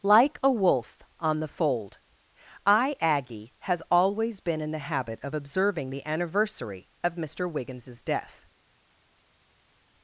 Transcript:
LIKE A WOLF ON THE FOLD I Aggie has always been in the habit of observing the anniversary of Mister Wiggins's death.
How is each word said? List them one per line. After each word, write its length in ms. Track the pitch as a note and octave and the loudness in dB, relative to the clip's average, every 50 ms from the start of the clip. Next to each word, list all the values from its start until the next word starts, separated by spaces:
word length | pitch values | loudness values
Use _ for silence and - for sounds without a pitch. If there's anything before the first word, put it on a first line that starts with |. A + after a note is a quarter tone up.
| - | 6
LIKE 360 | G3 G#3 A3+ C4 D4 - - | 8 8 8 8 6 0 0
A 100 | - C#4 | 2 2
WOLF 520 | C4 A3 F#3+ F3+ C#3+ B2 A2 - - _ - _ _ _ | 2 4 4 4 4 2 0 -6 -20 _ -20 _ _ _
ON 220 | E3 D#3 D#3 D#3 | -2 0 0 0
THE 60 | D#3 | -2
FOLD 520 | D3+ - - E3+ D3 C3 A#2 G#2 F#2+ - - _ _ _ _ _ _ _ _ - - - - _ | -6 -2 0 0 0 0 0 -4 -10 -14 -20 _ _ _ _ _ _ _ _ -20 -20 -20 -2 _
I 300 | G3+ G3+ A3 A#3 C#4+ D4 - | 4 4 4 2 0 -2 0
Aggie 540 | E3+ D#3+ D3+ C#3+ C3 - A#2 G#2+ G#2+ A#2+ _ _ - - | 0 2 2 0 -2 -6 -12 -12 -12 -14 _ _ -2 -2
has 140 | F3+ E3 - _ | -2 -2 0 _
always 480 | F3 F3 F#3 G3 G3+ G#3 A3+ A#3 G#3+ F#3+ | 4 4 4 2 2 0 -4 -4 -4 -4
been 200 | _ F3 D#3+ D#3 | _ -2 -2 -2
in 120 | D3+ D3+ | -2 -4
the 180 | D#3 D3+ C#3 C#3+ | -4 -6 -6 -4
habit 300 | E3 C#3 B2 - A2+ - | -4 -4 -4 -4 -8 -8
of 140 | - C#3 C#3+ | -6 -6 -6
observing 560 | D3+ C#3+ C#3 - F#3 F#3+ G#3 F#3 D#3+ C3+ C3 | -6 -6 -2 -2 0 0 0 0 -2 -6 -6
the 160 | C3+ C#3 - | -8 -8 -6
anniversary 840 | D3+ D#3 E3 F3 D#3+ D#3+ G3+ A3 G#3 - - B2 G#2+ G2 F#2 - _ _ _ - | -4 -4 -4 -4 -2 0 -2 0 0 -2 -4 -4 -6 -8 -10 -12 _ _ _ -4
of 140 | F3 E3 | -4 -2
Mister 320 | E3+ D#3+ D3 - - F3+ F3+ | -4 -6 -6 -4 -4 -4 -2
Wiggins's 520 | D#3 D3 B2 - B2+ B2 A#2 C3 A#2+ - | -2 -4 -4 -4 -8 -10 -10 -10 -10 -8
death. 440 | - D#3+ D3 B2 - - - - _ _ _ _ _ _ _ _ _ _ _ _ _ _ _ _ _ _ _ _ _ _ _ _ _ _ _ _ _ _ _ _ | -4 -2 -2 -2 -4 -8 -20 -20 _ _ _ _ _ _ _ _ _ _ _ _ _ _ _ _ _ _ _ _ _ _ _ _ _ _ _ _ _ _ _ _